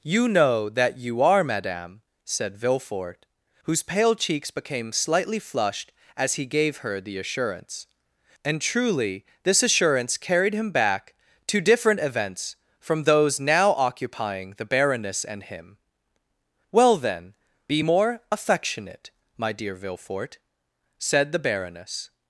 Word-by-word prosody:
"You 220 +11 +2
know 130 - +4
that 125 +4 +1
you 120 0 -5
are, 195 0 +6
madame," 90 - -6 0.2
said 100 -1 -3
Villefort, 120 -7 -4 0.4
whose 160 0 0
pale 220 +7 +2
cheeks 155 -7 -2
became 120 -5 -7
slightly 175 - +1
flushed 105 - -4 0.3
as 130 0 +1
he 145 -3 -5
gave 150 +1 0
her 100 -8 -6
the 95 0 -10
assurance. 95 - -5 0.6
And 150 +1 -2
truly 205 - 0 0.2
this 190 +1 +6
assurance 130 - +3
carried 185 +4 +1
him 215 0 -3
back - - +1 0.3
to 205 - +2
different 220 +2 +5
events 105 -10 -4 0.2
from 155 -2 -2
those 150 -2 +5
now 170 +8 +5
occupying 115 -7 -4
the 105 +3 -9
baroness 125 -5 +1
and 100 -2 -10
him. 90 +2 -16 1.0
"Well, 235 +2 +7
then, 90 - -5 0.3
be 150 +2 +1
more 195 +9 +2
affectionate, 190 - -3 0.3
my 110 -1 -3
dear 105 -2 -7
Villefort," 95 0 -9 0.6
said 145 0 +2
the 175 - 0
baroness. 90 - -5
135 Hz, 130 wpm, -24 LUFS, -, 1.0 s, Well